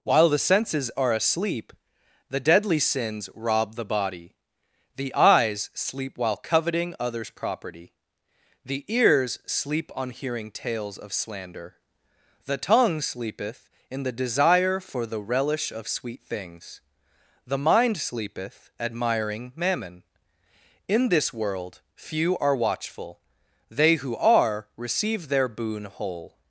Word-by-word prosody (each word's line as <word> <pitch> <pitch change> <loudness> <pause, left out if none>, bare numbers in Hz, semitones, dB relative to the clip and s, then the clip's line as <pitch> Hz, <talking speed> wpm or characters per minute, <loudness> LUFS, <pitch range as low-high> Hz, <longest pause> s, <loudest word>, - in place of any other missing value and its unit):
While 165 +2 +6
the 145 -1 +2
senses 170 - +2
are 130 -3 +2
asleep, 165 - 0 0.6
the 135 - -2
deadly 165 +4 +5
sins 110 -8 0
rob 110 -1 0
the 115 -1 -5
body: 95 -5 -3 0.6
The 135 -1 -5
eyes 105 -2 +5
sleep 135 0 -5
while 115 -4 0
coveting 170 +1 0
others 115 -2 -4
property; 85 +1 -8 0.7
The 135 +2 -4
ears 145 - +4
sleep 150 +3 -2
on 130 -1 -4
hearing 120 -3 -6
tales 105 -1 -5
of 105 -1 -12
slander; 95 -5 -5 0.7
The 140 +1 -2
tongue 200 - +4
sleepeth 115 -3 -5 0.2
in 135 +1 -5
the 130 -1 -2
desire 155 +10 +3
for 135 -11 -5
the 110 -1 -5
relish 135 +8 0
of 110 0 -9
sweet 120 +1 -5
things; 85 -4 -9 0.6
The 135 +2 -2
mind 220 - +4
sleepeth 105 -9 -6
admiring 115 0 -2
mammon. 165 - -2 0.8
In 235 +5 +3
this 160 -7 +3
world 100 -5 -5
few 165 +4 -1
are 140 -1 +3
watchful; 115 -4 -4 0.5
They 155 +3 +5
who 130 -5 -5
are 110 - +4
receive 180 - -1
their 135 -1 +2
boon 110 -2 -6
whole. 95 -4 -8
125 Hz, 125 wpm, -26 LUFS, 110-155 Hz, 0.8 s, While